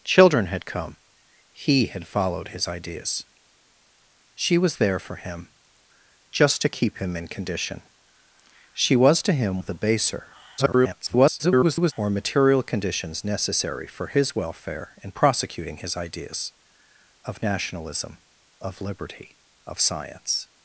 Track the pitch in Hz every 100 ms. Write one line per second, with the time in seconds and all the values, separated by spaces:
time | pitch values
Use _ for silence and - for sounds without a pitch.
0 | - - 185 143 92 90 - 87 80 -
1 | _ _ _ _ _ - - 139 110 95
2 | 90 104 92 87 87 90 - 87 90 82
3 | - - - _ _ _ _ _ _ _
4 | _ _ _ - - 175 180 - 101 92
5 | - 87 92 85 85 _ _ _ _ _
6 | _ _ _ - 143 - - - - -
7 | 95 87 85 - 92 85 - - _ _
8 | _ _ _ _ _ _ _ - - 127
9 | 131 160 - 147 107 92 90 87 107 113
10 | - - - - - - 139 127 127 -
11 | - 120 135 - 170 185 175 165 170 -
12 | 104 101 - 143 135 135 - 110 95 -
13 | 82 80 104 104 - - 85 67 80 -
14 | 87 139 139 110 85 - - 73 - -
15 | 98 - 143 131 - - 78 80 87 -
16 | 87 85 73 - - _ _ _ _ _
17 | _ _ - 98 107 98 - 87 80 73
18 | - 82 _ _ _ _ 98 92 98 98
19 | 78 - - _ _ _ - - - 82
20 | 71 - - - - _